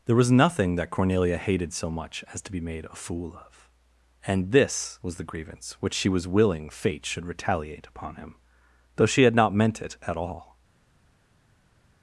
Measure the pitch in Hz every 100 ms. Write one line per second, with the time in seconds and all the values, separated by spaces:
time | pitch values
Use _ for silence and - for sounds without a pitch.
0 | - 117 123 127 165 170 92 87 - -
1 | 92 92 90 87 - 92 82 - 85 80
2 | 73 - - - - 92 82 80 78 -
3 | - 85 82 - - _ _ _ _ _
4 | _ _ - 95 92 135 117 - - -
5 | 90 85 82 82 80 85 - - 98 -
6 | 101 92 90 95 110 80 76 - - 76
7 | - - 87 82 - 87 76 73 - -
8 | 78 80 - - _ _ _ _ _ -
9 | 110 - 123 113 107 101 113 110 80 -
10 | - 82 87 80 - _ _ _ _ _
11 | _ _ _ _ _ _ _ _ _ _